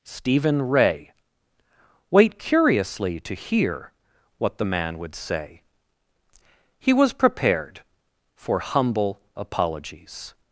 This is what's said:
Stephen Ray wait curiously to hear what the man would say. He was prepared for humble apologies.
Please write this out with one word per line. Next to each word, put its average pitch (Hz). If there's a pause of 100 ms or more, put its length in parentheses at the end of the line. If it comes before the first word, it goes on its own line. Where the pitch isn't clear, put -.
Stephen 143
Ray 120 (960)
wait 202
curiously 107
to -
hear 92 (460)
what 110
the 104
man 85
would 82
say. - (1200)
He 262
was 269
prepared - (540)
for 98
humble 107 (160)
apologies. 80 (180)